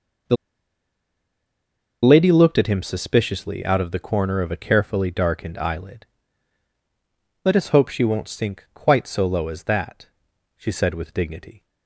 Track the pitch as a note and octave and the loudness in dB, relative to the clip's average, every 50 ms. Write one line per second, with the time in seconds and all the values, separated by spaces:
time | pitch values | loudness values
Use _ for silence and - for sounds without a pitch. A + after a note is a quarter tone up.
0 | _ _ _ _ _ _ B2 - _ _ _ _ _ _ _ _ _ _ _ _ | _ _ _ _ _ _ -2 -2 _ _ _ _ _ _ _ _ _ _ _ _
1 | _ _ _ _ _ _ _ _ _ _ _ _ _ _ _ _ _ _ _ _ | _ _ _ _ _ _ _ _ _ _ _ _ _ _ _ _ _ _ _ _
2 | - B2 C#3+ D#3+ E3 F#3 E3+ E3 E3 E3 _ - G#2 - G2+ F#2+ F2+ - - F#2 | 4 6 6 6 6 6 6 6 6 4 _ 0 0 0 -2 -2 -4 -6 -8 -10
3 | - - - A#2+ - - G2 F#2 - - - G2 G2 F#2+ F#2+ F#2 F2+ E2+ - F#2 | -6 0 0 0 0 0 -8 -8 -8 -10 -10 -8 -2 -2 0 0 0 -4 -6 -8
4 | - - A2 G#2 F#2+ F#2+ F#2+ F#2+ F2+ E2 F2+ - - - A2+ G#2+ G2+ - - G2 | -6 -4 -2 -2 -2 -2 -2 -4 -4 -4 -6 -10 -2 2 2 2 2 0 -4 -4
5 | F#2+ F#2 F2 - F#2 E2+ D#2+ - - E2+ E2 - D#2+ E2 E2 F#2+ F#2+ F#2+ G#2 A2+ | -4 -2 -2 -2 -2 -2 -2 -4 -8 -12 -10 -6 -6 -6 -6 -6 -10 -16 -20 -20
6 | - _ _ _ _ _ _ _ _ _ _ _ _ _ _ _ _ _ _ _ | -20 _ _ _ _ _ _ _ _ _ _ _ _ _ _ _ _ _ _ _
7 | _ _ _ _ _ _ _ _ _ F#3+ F#3+ G3+ - - - D3 C3+ - - - | _ _ _ _ _ _ _ _ _ 2 2 2 0 4 4 4 4 2 0 -2
8 | B2+ A2 G#2+ G#2+ - - - - A2+ G2+ F#2+ - _ _ _ - - - C#3+ B2 | 0 0 0 -2 -6 -10 -8 -6 -6 -6 -6 -10 _ _ _ -2 2 2 2 2
9 | - - - - F#2+ F2+ F#2 F2 D#2 D#2+ D#2+ D#2+ - - G#2+ G2+ E2+ - - _ | 0 -4 -2 -2 0 0 0 -2 -4 -6 -8 -8 -4 -4 -4 -4 -4 -8 -14 _
10 | - _ _ _ _ _ _ _ _ _ _ _ - A2 G2+ - F#2 F2+ E2 E2 | -20 _ _ _ _ _ _ _ _ _ _ _ -6 -6 -2 -2 -2 -2 -2 -4
11 | D#2 - _ F#2+ F2 D#2 D#2+ D#2 - - - - _ _ _ _ _ | -10 -6 _ -4 -4 -4 -6 -14 -16 -20 -20 -20 _ _ _ _ _